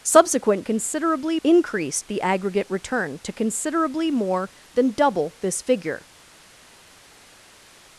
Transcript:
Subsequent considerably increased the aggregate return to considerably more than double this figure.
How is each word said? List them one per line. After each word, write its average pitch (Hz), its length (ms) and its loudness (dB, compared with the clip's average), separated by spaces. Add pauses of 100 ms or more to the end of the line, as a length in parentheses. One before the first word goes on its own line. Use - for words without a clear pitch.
Subsequent 262 600 4
considerably 311 800 -2
increased 269 680 2
the 202 140 -6
aggregate 190 480 -2
return 185 540 -4
to - 100 -10
considerably 311 760 -2
more 190 400 -2 (240)
than 247 200 2
double 185 480 0
this 185 200 -4
figure. 170 460 -2 (1900)